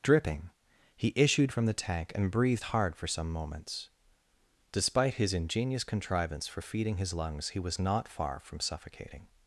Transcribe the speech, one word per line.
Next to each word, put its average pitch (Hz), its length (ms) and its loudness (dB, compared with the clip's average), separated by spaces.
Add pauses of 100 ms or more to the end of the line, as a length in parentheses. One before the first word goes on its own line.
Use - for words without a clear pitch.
Dripping, 90 460 4 (460)
he - 200 2
issued 139 360 6
from 117 160 0
the 110 80 4
tank 85 420 -4
and 98 160 2
breathed 120 340 2
hard 101 340 0
for 82 120 -6
some 82 240 -2
moments. 78 580 -8 (840)
Despite 123 440 2
his 98 180 2
ingenious 113 500 -2
contrivance 85 640 -2
for - 140 -8
feeding 107 380 -2
his 90 160 -2
lungs 80 360 -4
he - 100 -4
was 90 200 -4
not 95 280 2
far 71 320 -4
from - 200 -14
suffocating. - 680 -10 (200)